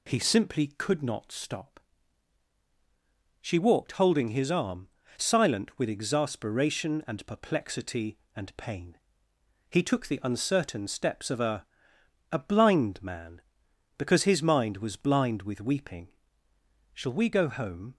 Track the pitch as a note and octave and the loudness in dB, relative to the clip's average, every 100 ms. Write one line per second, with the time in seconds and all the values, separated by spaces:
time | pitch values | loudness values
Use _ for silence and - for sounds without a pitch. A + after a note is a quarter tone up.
0 | - B2 - A3+ G#3 - C#3+ - - F3 | -4 -2 2 2 2 -2 -4 -4 -2 -2
1 | C3 A2 - - - G#2 - - _ _ | -2 -6 -8 -14 -10 -10 -10 -20 _ _
2 | _ _ _ _ _ _ _ _ _ _ | _ _ _ _ _ _ _ _ _ _
3 | _ _ _ _ - F3 G#3+ F3 - - | _ _ _ _ -2 2 4 4 0 2
4 | F#3 D3 A#2 B2 C3+ F3 G#2 F2+ F#2+ _ | 4 4 0 -2 -2 -2 -2 -8 -12 _
5 | _ - - A3+ G#3 G#2 - - A#2 G2+ | _ -6 2 4 4 2 -4 -4 -2 -2
6 | G#2+ D3 D3 - A2 A2+ D3 - E3 D3+ | -2 0 0 -4 -4 0 0 0 -2 -4
7 | - G#2+ - A2 - D#3 - - - B2 | -4 -10 -10 -14 -6 -6 -4 -10 -6 -4
8 | G#2+ - _ - G2 - - G2 F2 E2 | -6 -8 _ -12 -12 -10 -10 -10 -12 -20
9 | _ _ _ _ _ _ _ F3 F3 A#3+ | _ _ _ _ _ _ _ 0 2 -2
10 | - C#3 C3 A#2+ - F#3+ D3+ A2+ G2+ - | 0 -4 -2 -2 0 0 0 -6 -8 -4
11 | - - - A#2+ A#2 G#2+ - _ _ _ | -4 -4 -6 -2 0 -2 -8 _ _ _
12 | _ _ _ D#3+ - G#3 A3 F3+ A2 F2+ | _ _ _ -6 2 6 6 6 2 -2
13 | F#2 F2 E2 E2+ _ _ _ _ _ - | -10 -10 -12 -20 _ _ _ _ _ -10
14 | C#3+ F3 G3 F3 D#3+ D3 A2 G2 A2 G2 | 2 2 4 4 4 4 2 -2 -6 -2
15 | C#3 C#3 B2+ G#2+ G2 G2+ G#2+ C#3+ - F2 | 2 4 2 -2 -4 -6 -2 -2 -4 -14
16 | F2 _ _ _ _ _ _ _ _ - | -14 _ _ _ _ _ _ _ _ -8
17 | C3+ C3 A3+ G#3 D#3+ B2+ A2 E2+ A2 | -4 0 2 2 2 -2 -6 -6 -12